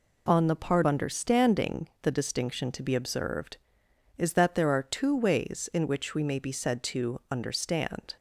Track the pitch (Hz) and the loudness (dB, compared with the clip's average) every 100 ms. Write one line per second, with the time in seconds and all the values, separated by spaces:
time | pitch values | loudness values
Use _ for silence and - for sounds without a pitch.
0 | _ _ - 170 160 160 - 175 156 147 | _ _ 2 4 4 0 2 4 4 2
1 | - - - 240 247 190 - - 165 _ | -2 -4 2 4 6 4 0 -4 -8 _
2 | - 139 135 - 123 - 127 - 131 127 | -2 0 -2 -2 -4 -4 -6 -4 -2 -2
3 | 127 - - 76 - - _ _ _ _ | -2 -4 -4 -4 -8 -18 _ _ _ _
4 | _ - 170 - 175 - 156 135 - - | _ -4 0 2 2 4 2 2 -2 -2
5 | 269 285 220 139 - - - 170 156 143 | 0 2 2 2 0 -8 -4 -2 0 -2
6 | - 156 147 135 135 131 143 123 - 131 | -2 -2 -2 -2 -6 -4 -4 -2 -4 -2
7 | 120 131 _ 127 117 - - 165 - - | -2 -4 _ -6 -4 -6 -2 -2 -2 -6
8 | - - | -14 -20